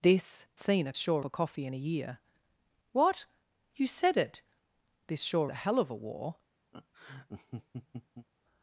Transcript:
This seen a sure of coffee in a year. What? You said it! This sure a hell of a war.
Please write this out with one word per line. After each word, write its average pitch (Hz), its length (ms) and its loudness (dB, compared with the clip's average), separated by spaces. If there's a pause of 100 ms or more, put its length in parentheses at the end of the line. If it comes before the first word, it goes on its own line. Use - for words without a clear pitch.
This - 460 4 (100)
seen 185 300 2
a 135 80 -6
sure 156 280 0
of 139 80 -6
coffee 151 320 -4
in 131 80 -6
a 131 120 -6
year. 147 340 -4 (720)
What? 330 320 2 (500)
You 269 120 0
said 349 320 2
it! - 240 -2 (640)
This 156 160 -4
sure 156 280 2
a 123 60 -8
hell 208 260 2
of 147 100 0
a 117 60 -6
war. 110 400 -6 (2250)